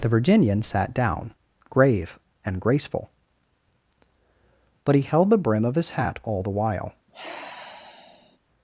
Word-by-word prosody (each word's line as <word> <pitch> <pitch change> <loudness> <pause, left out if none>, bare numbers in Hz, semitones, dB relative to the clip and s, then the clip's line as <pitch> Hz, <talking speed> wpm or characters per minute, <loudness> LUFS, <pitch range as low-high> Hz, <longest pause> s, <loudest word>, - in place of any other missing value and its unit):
The 115 - 0
Virginian 115 - +4
sat - - 0
down, - - -2 0.4
grave 130 -10 +2 0.3
and 95 - -6
graceful. 140 +8 -2 1.7
But 140 - +3
he 140 - +4
held 160 +8 +2
the 230 - +6
brim 110 - 0
of 120 +2 -1
his 170 0 +2
hat - - -4
all 105 -5 -4
the 100 - -6
while. 105 +2 -3
120 Hz, 125 wpm, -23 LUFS, 105-145 Hz, 1.7 s, the